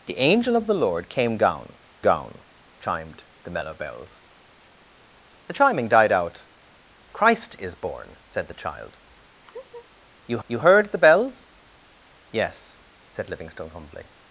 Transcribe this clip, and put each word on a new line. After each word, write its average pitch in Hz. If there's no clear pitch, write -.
"The -
angel 233
of 220
the 220
Lord 92
came 117
down 87
down,", 78
chimed 80
the -
mellow 78
bells. 65
The -
chiming 202
died 110
out. 87
"Christ 226
is 90
born," 62
said 87
the 85
child. 57
"You 117
you 117
heard 202
the 170
bells?" 196
"Yes," -
said -
Livingstone 82
humbly. 78